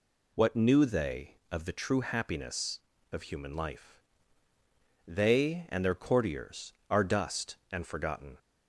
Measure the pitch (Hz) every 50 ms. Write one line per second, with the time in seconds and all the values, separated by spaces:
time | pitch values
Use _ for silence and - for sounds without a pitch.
0 | _ _ _ _ _ _ _ - 110 110 - 117 110 120 135 147 147 123 104 82
1 | 73 67 64 64 69 - - _ _ _ 90 87 82 90 - - - - 131 131
2 | 120 - - 117 113 - 87 73 65 62 - - - - - - _ _ _ _
3 | _ _ - - - - 82 73 69 71 71 80 80 78 67 - - - - _
4 | _ _ _ _ _ _ _ _ _ _ _ _ _ _ _ _ _ _ _ _
5 | _ - 85 92 104 110 117 131 143 151 165 175 170 - - 92 92 92 90 -
6 | - - 131 127 113 95 73 65 57 - - - - - _ _ _ _ 98 104
7 | 101 90 104 104 87 - - - - - - _ _ _ - 87 82 - - 80
8 | 80 78 73 - 71 71 65 - _ _ _ _ _